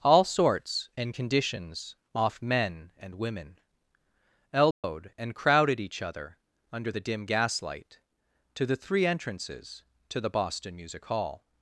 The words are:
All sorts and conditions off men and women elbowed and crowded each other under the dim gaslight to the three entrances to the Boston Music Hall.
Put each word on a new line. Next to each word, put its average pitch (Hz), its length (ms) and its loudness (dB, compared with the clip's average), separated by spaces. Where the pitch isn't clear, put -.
All 160 200 10
sorts - 720 2
and 120 160 -4
conditions 117 840 -2
off 110 260 0
men 101 560 -2
and 95 180 -14
women 92 440 -6
elbowed 104 640 2
and 117 180 -6
crowded 143 440 4
each 101 220 -8
other 82 360 -8
under 117 200 -6
the 104 100 -4
dim 104 260 -4
gaslight 107 720 -2
to 139 120 0
the 131 100 0
three 190 300 0
entrances - 760 -6
to 123 120 -4
the 107 80 -2
Boston 95 460 -2
Music 85 300 -14
Hall. 92 380 -4